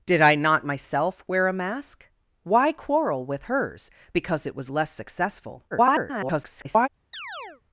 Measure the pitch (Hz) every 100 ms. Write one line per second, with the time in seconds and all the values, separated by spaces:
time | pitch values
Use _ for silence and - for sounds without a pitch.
0 | - 175 151 151 156 151 143 139 - 143
1 | 165 - - 185 185 190 185 247 285 -
2 | _ _ _ _ 170 226 294 311 - 294
3 | 277 135 127 139 - 262 143 - - _
4 | - 175 - 156 - 139 131 143 156 -
5 | 107 - 185 - - 123 _ - 254 302
6 | - 247 135 156 - - - 220 254 _
7 | _ - 1077 698 440 277 _